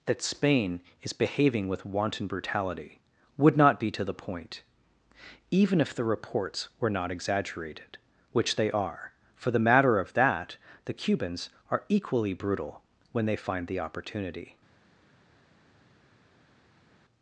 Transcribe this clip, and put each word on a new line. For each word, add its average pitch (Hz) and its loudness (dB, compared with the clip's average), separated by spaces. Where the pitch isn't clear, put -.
That - 0
Spain 110 0
is - -8
behaving 113 0
with 95 -4
wanton 101 -4
brutality 90 -6
would 147 6
not 143 6
be 107 -2
to 104 -6
the 95 -4
point, - -10
even 185 4
if 127 0
the 131 -4
reports 107 -4
were 117 0
not 92 -2
exaggerated, 90 -6
which - 0
they 107 0
are, 98 -4
for - -4
the 117 2
matter 120 8
of 87 -4
that, 113 2
the - -6
Cubans 95 -2
are 120 -2
equally 123 0
brutal 90 -4
when 113 0
they 107 2
find 92 -4
the 92 -4
opportunity. 87 -8